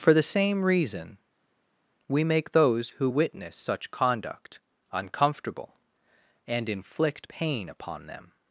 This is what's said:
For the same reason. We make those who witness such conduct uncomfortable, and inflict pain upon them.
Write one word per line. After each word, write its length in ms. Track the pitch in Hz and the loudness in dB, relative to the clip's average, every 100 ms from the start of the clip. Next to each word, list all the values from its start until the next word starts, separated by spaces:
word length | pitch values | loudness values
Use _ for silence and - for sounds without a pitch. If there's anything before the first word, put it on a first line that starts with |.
For 140 | - | 8
the 80 | 156 | 6
same 400 | 156 202 202 196 | 4 2 2 0
reason. 560 | 185 185 131 92 82 98 _ _ _ _ _ _ _ _ - | 2 2 0 -4 -12 -18 _ _ _ _ _ _ _ _ -2
We 140 | 139 | 0
make 260 | 160 160 156 | 2 2 4
those 400 | 160 143 117 117 - | 4 6 4 -4 -2
who 100 | 135 | 0
witness 500 | 127 160 - 85 - | 2 -2 -4 -12 -8
such 360 | - 98 - | -4 -4 -6
conduct 680 | - 127 117 - - - - _ _ _ | 0 0 0 -4 -12 -18 -20 _ _ _
uncomfortable, 840 | 92 98 - 143 147 - - - _ _ _ _ _ _ _ - | -6 -6 0 0 0 -8 -10 -14 _ _ _ _ _ _ _ -6
and 220 | 120 113 | -4 -2
inflict 600 | 101 - - 156 - - | -6 -8 -2 -2 -2 -18
pain 400 | - 165 127 95 | -6 -4 -4 -8
upon 380 | - - 78 76 | -12 -10 -10 -12
them. 260 | - - _ _ | -16 -18 _ _